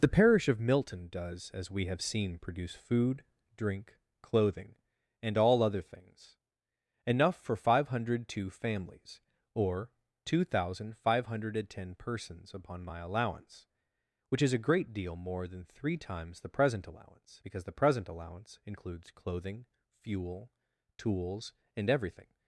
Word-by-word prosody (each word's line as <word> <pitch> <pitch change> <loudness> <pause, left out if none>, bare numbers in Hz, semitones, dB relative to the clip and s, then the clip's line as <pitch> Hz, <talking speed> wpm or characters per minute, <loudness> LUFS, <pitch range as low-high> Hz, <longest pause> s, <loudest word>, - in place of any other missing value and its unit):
The 150 - +6
parish 215 -3 +9
of 135 -5 +4
Milton 115 -8 +1
does, 85 0 -8
as 95 0 -7
we 100 -1 -2
have 90 0 -5
seen, 100 -6 -1
produce 90 0 -8
food, 125 +4 +1 0.3
drink, 105 -1 -4 0.2
clothing, 105 -5 +2 0.5
and 110 -2 -1
all 115 +3 +8
other 105 -4 +3
things, - - -22 0.7
enough 145 +9 +5
for 115 - -2
five 115 +8 +5
hundred 120 -1 -1
two 105 -4 -5
families, 100 -2 -6 0.3
or 100 +1 -1 0.3
two 165 +3 +4
thousand 105 - -2
five 120 0 +3
hundred 110 -2 -4
ten 95 -3 -10
persons 100 -3 -8
upon 90 -1 -11
my 85 -1 -10
allowance, 95 +4 -3 0.6
which 130 - +1
is 140 -3 +5
a 115 -2 0
great 160 -3 +4
deal 95 -5 -5
more 90 +1 -6
than 90 0 -13
three 150 - -3
times 85 - -9
the - - -11
present 120 -9 +3
allowance, 85 - -20
because 95 - -9
the - - -13
present 135 -8 +5
allowance 85 +5 -13
includes 90 -4 -11
clothing, 95 +6 -7 0.2
fuel, 95 +1 -7 0.4
tools, 100 +1 -3 0.2
and - - +1
everything. - - 0
105 Hz, 145 wpm, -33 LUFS, 90-120 Hz, 0.7 s, parish